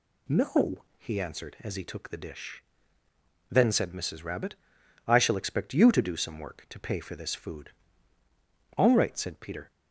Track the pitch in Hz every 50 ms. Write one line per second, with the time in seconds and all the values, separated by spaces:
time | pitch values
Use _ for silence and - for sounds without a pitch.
0 | _ _ _ _ _ - 135 185 277 - - 302 - - - - _ _ _ _
1 | - - 107 98 92 82 78 - 82 76 - - - 110 95 95 87 - - 101
2 | - - - 82 80 80 73 - - - - - _ _ _ _ _ _ _ _
3 | _ _ _ _ _ _ _ _ _ _ 98 127 123 113 104 - 101 87 87 92
4 | - - - 80 80 85 87 95 143 202 - _ _ _ _ _ _ _ _ _
5 | _ - 117 123 - - 107 98 - - _ - 92 - - 147 220 247 - 135
6 | 101 92 85 82 - 85 78 78 78 67 - - - _ - - - - 110 85
7 | - - 87 76 82 - - - - 95 82 76 71 - _ _ _ _ _ _
8 | _ _ _ _ _ _ _ _ _ _ _ _ _ _ - - 160 233 254 214
9 | 120 - - - - 92 82 _ - - 92 76 - _ _ _ _ _